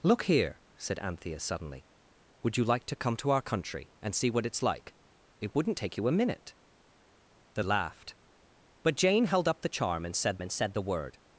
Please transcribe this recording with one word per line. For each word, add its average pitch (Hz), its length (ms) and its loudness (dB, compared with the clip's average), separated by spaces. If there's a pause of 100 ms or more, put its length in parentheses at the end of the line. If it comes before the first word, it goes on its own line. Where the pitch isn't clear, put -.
"Look 214 200 4
here," 120 380 2 (160)
said - 220 -4
Anthea 85 400 -6
suddenly, 78 460 -6 (580)
"would 113 140 0
you 123 60 2
like 117 220 0
to - 100 -6
come 117 220 -2
to 139 120 -2
our 135 120 2
country, - 600 -6
and - 140 -4
see 123 140 2
what 113 160 0
it's - 180 -4
like? 92 320 -2 (440)
It 104 140 -6
wouldn't 160 240 0
take - 200 -4
you 104 100 0
a 127 40 4
minute." 214 440 0 (1000)
The 107 100 -2
laughed. 95 520 -2 (680)
But 156 140 2
Jane 202 280 4
held 180 220 2
up 165 140 2
the 165 80 -2
charm 85 360 0
and 87 120 -4
said 98 240 0
and 90 120 -6
said 104 200 0
the 101 100 0
word. 82 360 -2 (200)